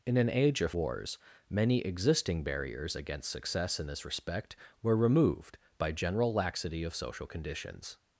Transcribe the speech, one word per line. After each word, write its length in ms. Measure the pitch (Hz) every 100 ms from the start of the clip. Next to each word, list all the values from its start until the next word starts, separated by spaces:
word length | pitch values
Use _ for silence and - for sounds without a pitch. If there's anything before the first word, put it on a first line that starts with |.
In 120 | - 123
an 120 | 120
age 320 | 127 143 139
of 100 | 85
wars, 460 | 87 73 52 50 - - - _
many 320 | 98 113 123
existing 640 | - 87 110 - - 82
barriers 540 | 71 69 67 60 73 -
against 320 | 73 73 -
success 500 | 71 - 92 85 -
in 80 | 73
this 180 | 71
respect 520 | - - - 90 - - - _
were 140 | 113 110
removed 640 | 117 143 127 - - - _ _
by 160 | 78
general 400 | 78 87 101 120
laxity 500 | 107 90 - 87 82
of 120 | 82
social 320 | - 60 - -
conditions. 720 | 85 78 78 - 50 - - _